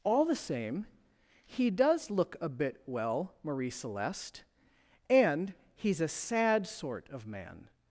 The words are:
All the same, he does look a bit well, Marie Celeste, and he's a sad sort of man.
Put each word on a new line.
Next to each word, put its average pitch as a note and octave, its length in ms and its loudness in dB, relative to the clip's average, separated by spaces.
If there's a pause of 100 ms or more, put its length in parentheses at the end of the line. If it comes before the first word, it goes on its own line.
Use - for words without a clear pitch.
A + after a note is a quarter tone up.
All B3 220 4
the E4 100 2
same, C3 520 -4 (580)
he B3 240 0
does C4+ 400 2
look G3 300 0
a E3 100 -4
bit C3+ 360 -4
well, B2 580 -2
Marie C3+ 260 -2
Celeste, A#2 720 -6 (680)
and F#3+ 440 4 (220)
he's F#3 260 0
a D#3+ 60 2
sad A3 600 0
sort - 420 -8
of A#2 180 -10
man. F2 400 -12 (240)